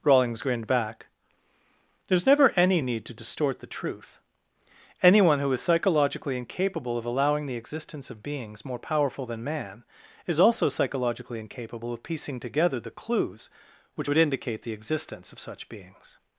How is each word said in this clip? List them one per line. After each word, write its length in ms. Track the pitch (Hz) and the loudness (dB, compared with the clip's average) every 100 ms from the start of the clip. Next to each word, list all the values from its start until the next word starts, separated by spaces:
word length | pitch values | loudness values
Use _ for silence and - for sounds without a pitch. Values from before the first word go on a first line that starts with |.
Rawlings 380 | 147 135 120 113 | 6 6 4 -2
grinned 280 | 135 120 110 | -2 -4 0
back. 400 | 127 110 113 - _ _ _ _ _ _ _ _ _ _ | 0 0 -10 -20 _ _ _ _ _ _ _ _ _ _
"There's 180 | 180 | 2
never 260 | 262 277 269 | 4 6 6
any 300 | - 185 180 | 4 4 2
need 240 | 131 113 - | 0 -2 -6
to 120 | 110 | -8
distort 400 | 113 - 143 127 | -8 -2 -2 -2
the 80 | 113 | -10
truth. 540 | - 165 104 - - _ _ _ _ _ _ - _ | -6 -6 -6 -12 -20 _ _ _ _ _ _ -20 _
Anyone 380 | 180 208 185 143 | 6 8 6 4
who 120 | 139 | 2
is 100 | 127 | 0
psychologically 760 | - 170 196 151 143 151 147 127 | 2 2 4 2 2 0 -4 -4
incapable 600 | 120 - 190 180 123 120 | -6 -4 -2 -2 -4 -2
of 80 | 117 | -2
allowing 420 | 123 143 147 147 | 0 2 0 -2
the 80 | 120 | -6
existence 540 | 113 156 - 147 - | -6 -8 -8 -8 -10
of 120 | 107 | -10
beings 440 | 143 147 110 107 135 | -6 -6 -8 -10 -8
more 140 | 123 | -8
powerful 460 | - 156 139 - 120 | -2 0 0 -2 -6
than 160 | 113 | -4
Man 420 | 127 156 101 107 _ - - - - | -4 -4 -6 -12 _ -20 -20 -12 -2
is 120 | 151 | 4
also 280 | 208 233 156 | 6 6 0
psychologically 720 | - 139 135 123 117 117 117 | 0 0 0 -2 -2 -8 -10
incapable 520 | 110 - 117 117 117 | -8 -10 -10 -8 -6
of 120 | 117 | -8
piecing 340 | - 160 - 127 | -6 -4 -4 -6
together 420 | 117 120 170 127 | -4 0 0 0
the 120 | 110 | -8
clues 580 | - - 226 120 104 - _ - _ _ - | -12 -2 -2 -2 -6 -18 _ -20 _ _ -6
which 120 | |
would 120 | 143 143 | 2 4
indicate 460 | 156 135 - 110 | 4 0 -4 -6
the 100 | 120 | -6
existence 580 | 107 107 156 - 98 - | -8 -4 -4 -4 -8 -12
of 80 | 127 | -12
such 300 | - 101 - | -12 -12 -12
beings." 480 | 110 92 98 - - _ | -12 -14 -20 -20 -20 _